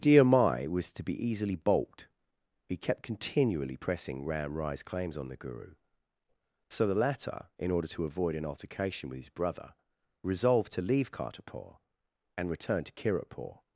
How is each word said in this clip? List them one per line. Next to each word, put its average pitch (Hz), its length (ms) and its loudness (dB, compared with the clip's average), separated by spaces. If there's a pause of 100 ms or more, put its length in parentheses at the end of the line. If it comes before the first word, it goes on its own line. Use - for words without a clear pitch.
Dhir 147 240 10
Mai 101 400 6
was 87 280 -2
to - 100 -8
be 87 100 -2
easily 104 420 -2
balked. 85 520 2 (600)
He 95 80 -2
kept - 280 -4
continually 90 760 0
pressing 71 480 -6
Ram 76 300 -4
Rai's 76 260 -4
claims 90 340 -6
on 69 120 -8
the 64 100 -12
Guru, 58 380 -12 (960)
so 110 160 2
the 95 80 2
latter, - 540 -2 (100)
in 87 100 -2
order 85 200 2
to - 160 -4
avoid 80 300 -2
an 78 80 -4
altercation 76 680 -6
with 65 80 -10
his 64 120 -14
brother - 460 -4 (480)
resolved 107 480 2
to - 100 -2
leave 127 300 0
Kartarpur, - 680 -10 (580)
and 90 140 -4
return 85 340 -2
to - 80 -10
Kiratpur. - 680 -6 (140)